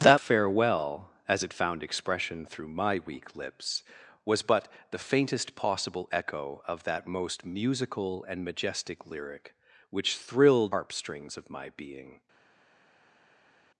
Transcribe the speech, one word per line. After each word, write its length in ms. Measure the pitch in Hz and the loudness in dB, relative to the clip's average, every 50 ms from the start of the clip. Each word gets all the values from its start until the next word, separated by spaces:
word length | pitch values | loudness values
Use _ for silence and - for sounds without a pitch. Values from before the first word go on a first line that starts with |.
That 180 | 156 135 139 | 10 10 8
"Farewell," 960 | 143 - - 127 110 104 98 98 107 117 120 101 82 76 71 73 87 95 - _ _ _ | 8 6 2 4 4 4 4 4 4 4 4 4 2 0 -2 -6 -8 -12 -18 _ _ _
as 160 | - 98 - | 0 0 2
it 100 | 92 85 | 0 -6
found 300 | - - 92 87 85 78 | -2 -2 0 0 0 -4
expression 640 | - - - - - - 92 85 - - 87 82 80 | -6 -8 -8 -6 -2 -2 -2 -2 -2 -6 -6 -10 -10
through 240 | - - - 76 78 | -10 -10 -12 -10 -8
my 320 | 80 85 101 104 101 92 | -4 -2 0 0 0 -2
weak 340 | 78 85 71 64 - - - | -4 -8 -12 -12 -14 -16 -10
lips, 480 | 71 69 65 _ - - - - - _ - - - - - - _ _ | -10 -10 -10 _ -10 -10 -8 -8 -8 _ -12 -20 -20 -20 -20 -20 _ _
was 160 | 104 107 101 | 0 0 2
but 280 | - - 113 101 - - - - - _ | 4 4 4 4 4 -4 -20 -20 -12 _
the 140 | - - - | -10 -10 -2
faintest 520 | - - 135 139 131 135 120 - - _ | 2 2 2 4 2 0 -4 -4 -6 _
possible 520 | - - 107 98 92 - 101 87 90 90 - | -2 0 0 0 0 -4 -6 -6 -6 -4 -2
echo 500 | - 87 - - - 76 71 69 71 - - | -2 -2 -2 -2 -6 -6 -6 -8 -8 -8 -6
of 200 | - 85 82 - | -8 -8 -4 -4
that 240 | 85 80 85 - 90 | -4 -4 -4 -4 -6
most 360 | 90 92 90 82 - - - | -4 -4 -4 -4 -6 -8 -8
musical 800 | 87 87 101 110 127 135 123 127 - - 110 98 95 92 92 - 92 | -8 -6 -2 -2 -2 0 -2 -4 -6 -4 -6 -4 -4 -4 -6 -8 -8
and 160 | 92 92 90 | -8 -6 -6
majestic 600 | 87 85 - - 101 92 - - - 87 _ - | -6 -6 -4 -4 -4 -4 -6 -8 -8 -12 _ -12
lyric 520 | 85 80 76 73 71 71 71 _ - _ _ _ _ - - _ _ | -12 -10 -10 -10 -10 -12 -14 _ -20 _ _ _ _ -20 -20 _ _
which 260 | - 98 - - - | -4 -2 -2 -2 -4
thrilled 580 | - - - 120 123 143 143 131 120 110 98 101 | -4 -8 -2 6 8 10 10 10 8 4 2 0
harp 180 | 92 76 - | -2 -2 -4
strings 440 | - - - - 80 73 73 73 - | -10 -10 -8 -8 -10 -10 -12 -12 -14
of 140 | - - - | -14 -12 -12
my 200 | - 69 67 67 | -12 -12 -12 -12
being. 520 | _ - 73 69 69 67 65 65 65 - _ _ _ _ _ _ _ _ _ _ _ _ _ _ _ _ _ _ _ _ _ _ _ _ _ _ _ _ _ _ _ | _ -14 -14 -12 -14 -14 -16 -18 -20 -20 _ _ _ _ _ _ _ _ _ _ _ _ _ _ _ _ _ _ _ _ _ _ _ _ _ _ _ _ _ _ _